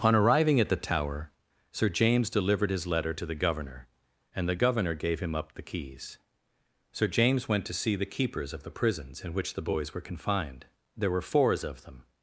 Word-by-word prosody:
On 110 0 +7
arriving 135 +7 +6
at 110 - +3
the - - +3
Tower, 75 0 -3 0.4
Sir 110 - +1
James 115 +5 +3
delivered 105 0 +2
his 90 -3 -2
letter 80 -1 0
to 85 - -6
the 80 -1 -5
governor, 75 -7 -3 0.5
and 90 -1 -1
the 90 - +1
governor 110 -3 +2
gave 80 +1 -2
him 85 -3 -3
up 80 - -5
the - - -11
keys. 65 -1 -9 0.7
Sir - - +1
James 125 +1 +3
went 105 -2 +1
to - - -6
see 100 +4 0
the 100 - -1
keepers 95 - -3
of 80 -2 -9
the - - -10
prisons 80 - -2
in 85 - -6
which 95 0 -3
the - - -4
boys 75 -1 -3
were - - -5
confined. 90 -6 -4 0.3
There 100 -3 0
were 90 0 0
fours - - +3
of - - -9
them. 65 0 -18
90 Hz, 205 wpm, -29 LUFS, 80-105 Hz, 0.7 s, On